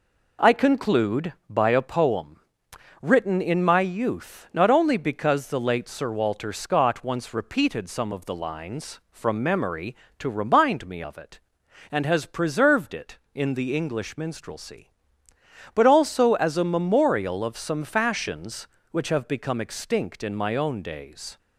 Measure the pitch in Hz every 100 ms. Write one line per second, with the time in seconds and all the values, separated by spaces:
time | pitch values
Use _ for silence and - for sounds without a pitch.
0 | _ _ _ - 220 240 233 269 - 143
1 | 107 120 165 - _ 110 110 123 - 170
2 | 151 101 76 78 _ _ _ - - -
3 | 151 247 190 185 160 175 180 175 190 180
4 | 240 90 - - - 160 196 285 320 220
5 | 151 - 151 143 131 139 120 120 - -
6 | 127 107 107 101 107 - - 175 127 -
7 | 123 123 - 113 - 254 285 123 92 -
8 | 110 98 - 87 82 78 85 131 - -
9 | _ - 117 107 139 190 101 82 95 -
10 | _ _ 143 107 107 247 311 160 90 87
11 | 76 - - - _ _ _ - - 151
12 | 143 165 - - 170 143 285 277 147 80
13 | - - _ - 139 131 127 147 160 113
14 | 101 - 160 156 - 78 - - _ _
15 | _ _ _ _ _ - - - 240 302
16 | 294 - 240 214 165 156 175 170 175 233
17 | 302 127 95 92 113 - - 151 147 220
18 | 233 208 - 78 95 - - _ _ 165
19 | - 156 120 135 - 120 107 - - 226
20 | 101 - 107 104 104 120 151 117 85 76
21 | 71 - - - _